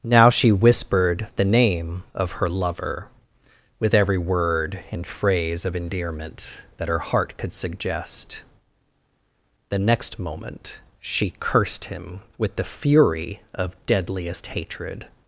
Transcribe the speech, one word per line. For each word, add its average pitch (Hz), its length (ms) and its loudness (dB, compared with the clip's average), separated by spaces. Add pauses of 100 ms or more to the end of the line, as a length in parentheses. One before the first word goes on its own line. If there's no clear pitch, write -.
Now 117 280 8
she 117 200 4
whispered 98 840 4
the 98 100 0
name 90 580 0 (120)
of 85 180 -2
her - 160 -2
lover 85 560 -4 (760)
with 110 140 2
every 98 240 4
word 85 640 0 (120)
and 85 140 -6
phrase 85 580 0
of 90 120 -2
endearment 85 880 -8 (160)
that - 100 -6
her 82 120 0
heart - 380 -2
could 90 160 -4
suggest; - 880 -4 (1300)
the 98 80 -2
next 101 380 0
moment - 600 -8 (220)
she - 400 -2
cursed - 460 0
him 87 340 -12 (160)
with 107 180 -2
the - 80 -4
fury 101 800 2 (120)
of 92 220 -4 (120)
deadliest 92 680 -2
hatred. 85 520 -10 (200)